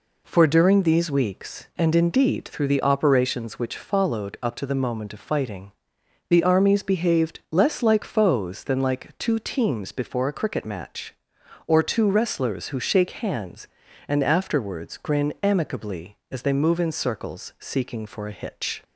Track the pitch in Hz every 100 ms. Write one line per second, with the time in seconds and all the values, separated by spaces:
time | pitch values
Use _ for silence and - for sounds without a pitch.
0 | _ _ _ - 156 160 180 202 165 165
1 | 165 139 113 95 - - - - 165 165
2 | 170 247 247 107 - - 143 139 139 139
3 | 147 135 127 123 113 - 120 - - 196
4 | 190 113 101 - 123 - 127 135 131 113
5 | 107 107 - 151 123 95 101 _ _ _
6 | _ _ _ 175 175 185 196 202 - 180
7 | 170 165 160 - _ 160 254 - 226 214
8 | - - 208 120 90 98 - 131 135 131
9 | - _ - 226 - - 220 113 95 -
10 | 117 127 135 - 214 143 110 98 71 -
11 | - _ _ _ _ - - 160 156 -
12 | 208 202 233 - 123 90 - 131 - 185
13 | 180 - 220 131 95 - - _ _ -
14 | - 143 135 170 - 143 104 85 - -
15 | - 147 147 - 202 196 151 117 107 90
16 | 95 - _ 135 143 139 156 170 170 -
17 | 131 110 90 87 - _ - 135 127 117
18 | 107 - 104 101 - _ - - _